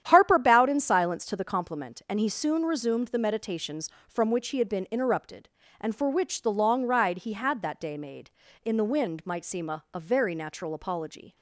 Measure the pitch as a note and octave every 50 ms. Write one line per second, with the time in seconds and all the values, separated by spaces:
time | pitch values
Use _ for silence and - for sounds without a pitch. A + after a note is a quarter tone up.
0 | _ - D#4+ F4+ G4+ - F#4+ D#4 B3 - A#3 A#3+ B3+ C4+ C#4+ C#4+ - - G#3 F#3
1 | F3 F3 F3 E3 - - G#3 F3+ F#3+ - - F#3 F3 - E3 D3 C#3 A#2+ A#2 -
2 | _ - G3 G#3+ G#3+ G#3+ - - - D4+ D#4 E4 E4 E4 E4 B3 A3+ A#3 A3+ A#3
3 | B3 A3+ - A#3+ A3+ G#3+ G#3 G#3+ - - F3+ D#3+ - - D3 D#3 D#3+ - - -
4 | _ _ _ - A3+ A3 A#3 B3+ B3+ - - C4 A#3 G3 G#3+ F#3+ F#3 - G#3+ A#3+
5 | C4 B3+ G#3 D#3+ - - - - - _ _ _ _ - - _ - A3+ G#3 -
6 | C#4+ C#4 C4+ F4+ - - - - _ A3+ G3+ G3+ G#3+ G#3+ A#3+ C4 B3+ A#3+ B3 B3
7 | G#3+ F3+ F3+ F3+ - A3+ G#3 G3+ B3 C4+ C4+ A3+ F3 D#3 D3 _ - D#3 D3 D3
8 | D3 C#3 C3+ C3 - - _ _ _ - - _ _ A3+ A3+ A3 G#3+ G#3 C#4 D4+
9 | C4 F3+ D#3+ D#3+ - F#3 F3 F3 - - - F3+ E3 D#3 D#3 D#3+ _ _ - F3+
10 | D#3+ E3 A#3+ C4+ B3 F#3+ E3+ D#3+ D#3 D#3 - - F#3 D#3+ D#3 D3+ - G3 F3+ E3+
11 | D#3+ D3+ - - - - _ _